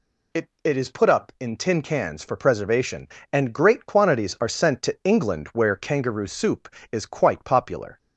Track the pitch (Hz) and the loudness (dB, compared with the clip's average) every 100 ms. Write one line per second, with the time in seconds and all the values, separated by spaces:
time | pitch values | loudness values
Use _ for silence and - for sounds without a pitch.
0 | _ _ _ 165 - _ 160 131 127 - | _ _ _ -10 -10 _ -2 -2 -4 0
1 | 220 135 - _ 123 113 180 175 - 147 | 4 4 0 _ -10 -6 -2 -2 -2 -4
2 | 90 76 - 95 139 107 98 120 127 80 | -4 -10 -12 0 2 2 0 0 0 -8
3 | 65 - - 143 131 113 185 254 - 202 | -14 -20 -4 -2 -2 2 4 4 2 2
4 | 202 123 98 - 113 - 170 127 - - | 4 2 -2 -4 -6 0 0 0 -4 -2
5 | 185 220 117 80 73 117 107 98 - 143 | 0 2 0 -4 -6 0 0 0 -2 -2
6 | 123 107 98 - 214 135 - - - 110 | -2 -4 -6 -4 -2 -2 -8 -20 -8 -8
7 | - - 160 101 - 127 - 78 - - | -8 2 2 2 0 0 0 -12 -12 -18
8 | _ | _